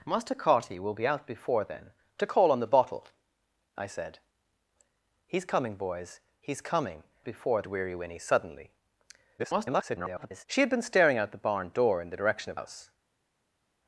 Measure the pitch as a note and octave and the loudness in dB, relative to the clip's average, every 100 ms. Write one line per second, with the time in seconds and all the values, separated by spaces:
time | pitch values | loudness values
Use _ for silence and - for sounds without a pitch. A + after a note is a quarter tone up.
0 | - G3+ - F3 D#3+ B2+ - F2+ G2+ G#2+ | -2 -4 -2 -2 4 4 2 -6 -6 -2
1 | A#2 D3 - A2 - A#2 G2 D#2 - _ | -2 -2 -6 -10 -2 0 -2 -10 -14 _
2 | _ - G3+ B3 F3 B2+ A2+ C3+ A#2+ - | _ -6 0 4 6 4 4 4 4 -4
3 | - _ _ _ _ _ _ - G2+ - | -14 _ _ _ _ _ _ -10 -8 -6
4 | E2 - _ _ _ _ _ _ _ _ | -10 -12 _ _ _ _ _ _ _ _
5 | _ _ _ F#3 F#3 F3+ A#2+ G2+ F#2+ F2 | _ _ _ -6 -2 -2 -2 -4 -6 -6
6 | F2+ - _ _ - C#3 - E3+ A#2+ D#2 | -10 -16 _ _ -10 -8 -2 -2 -2 -8
7 | _ _ - A2+ C3+ A2 F#2+ G2 F#2 F2+ | _ _ -14 -8 0 0 0 -4 -2 -4
8 | E2+ E2+ - C3 F2+ C#2+ - _ _ _ | -8 -10 2 2 2 -16 -20 _ _ _
9 | _ - _ - - F#3+ G#3+ D#3+ - G#2 | _ -20 _ -8 -2 -2 0 -2 0 -6
10 | F2+ F2+ - G2 - - C4+ B3+ A3+ F#3+ | -6 -8 -10 -16 -4 0 2 2 2 6
11 | D#3+ A#2+ G2+ G2 G#2+ G2 F2+ B2 A#2+ F2+ | 6 6 0 -2 -2 -2 -2 2 4 2
12 | F2 F2+ G2+ G#2 - D2 - - - _ | -2 0 0 0 -6 -10 -10 -14 -20 _
13 | _ _ _ _ _ _ _ _ | _ _ _ _ _ _ _ _